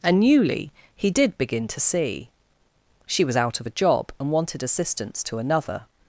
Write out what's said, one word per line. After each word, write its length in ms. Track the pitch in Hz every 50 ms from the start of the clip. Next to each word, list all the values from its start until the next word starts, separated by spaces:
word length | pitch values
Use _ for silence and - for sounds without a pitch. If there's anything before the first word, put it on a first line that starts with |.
| -
And 160 | 175 180 190
newly 540 | 214 254 302 285 208 139 - - - - _ _ _ _ _
he 160 | - - 202
did 280 | 175 - 277 226 -
begin 300 | - 135 - 117 113 113 107
to 120 | - 143
see: 480 | - - - 175 156 120 90 67 - - _ _ _ _ _ _ _ _ _ _ _ _ _ _ _
she 180 | - - - 175
was 120 | 131 117
out 240 | 123 120 120 - -
of 80 | 113
a 40 | 117
job 420 | - - 190 175 139 117 - - - _
and 120 | 139 143
wanted 320 | 151 160 165 - - -
assistance 600 | 127 127 - - 170 - - - 107 107 - - -
to 140 | - - 113
another. 440 | 117 135 160 160 - - 104 - 117 _ _ _ _